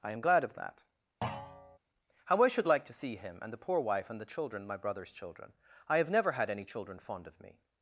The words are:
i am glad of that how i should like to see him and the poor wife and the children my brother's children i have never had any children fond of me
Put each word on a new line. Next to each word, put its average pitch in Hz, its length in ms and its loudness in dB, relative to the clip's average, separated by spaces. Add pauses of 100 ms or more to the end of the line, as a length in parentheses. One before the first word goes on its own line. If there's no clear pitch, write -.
i 107 100 -4
am 113 100 -6
glad 160 240 6
of 110 80 -8
that - 320 -10 (1400)
how 190 160 4
i 247 60 10
should 247 180 2
like 156 200 6
to - 120 -14
see 123 180 -6
him 92 280 -10
and 110 100 -8
the 117 80 -14
poor 180 180 0
wife 101 300 0
and 113 100 -8
the 107 60 -8
children 110 400 -6
my 101 120 -6
brother's 95 340 -4
children - 420 -14 (340)
i 156 120 4
have 160 100 2
never 196 220 4
had 120 180 0
any 101 160 -4
children 98 320 -8
fond 90 300 -10
of 78 120 -18
me - 200 -20 (220)